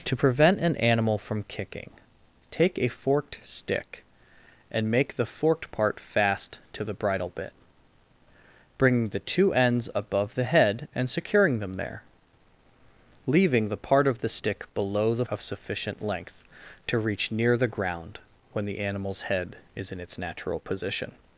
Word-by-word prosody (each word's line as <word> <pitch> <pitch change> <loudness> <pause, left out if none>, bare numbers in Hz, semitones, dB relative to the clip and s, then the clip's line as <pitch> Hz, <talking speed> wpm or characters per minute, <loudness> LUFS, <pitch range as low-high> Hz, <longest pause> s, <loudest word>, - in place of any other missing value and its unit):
To 130 - 0
prevent 150 +9 +5
an 170 -2 +2
animal 115 -2 +3
from 105 0 -5
kicking, - - -9 0.6
take 175 +3 +2
a 125 - +2
forked 140 +4 -1
stick - - -3 0.7
and 110 -1 0
make 130 +4 +2
the 120 - -1
forked 160 +7 0
part 105 -1 0
fast 100 -1 0 0.2
to - - -5
the - - -6
bridle 95 -3 -1
bit, - - -8 1.2
bringing 125 -4 +4
the 100 - -4
two 190 - +3
ends 120 -2 +3
above 100 0 -1
the 125 - +1
head 125 -3 +4
and 125 - 0
securing 170 - +3
them 95 -2 -7
there, 100 - -7 1.3
leaving 140 - +4
the 105 - -3
part 140 +1 +4
of 125 -4 +1
the - - -1
stick - - 0
below 105 +3 +1
the 125 +2 -1
of - - -4
sufficient - - -4
length - - -6 0.5
to 120 - +1
reach 110 -2 0
near 120 +2 +3
the 125 +1 +2
ground 90 -7 -5 0.3
when 105 -1 -3
the 100 0 -6
animal's 100 -1 -3
head 90 -3 -3 0.2
is 95 -1 -7
in 95 - -9
its 90 - -8
natural - - -6
position. - - -3
115 Hz, 155 wpm, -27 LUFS, 100-130 Hz, 1.3 s, prevent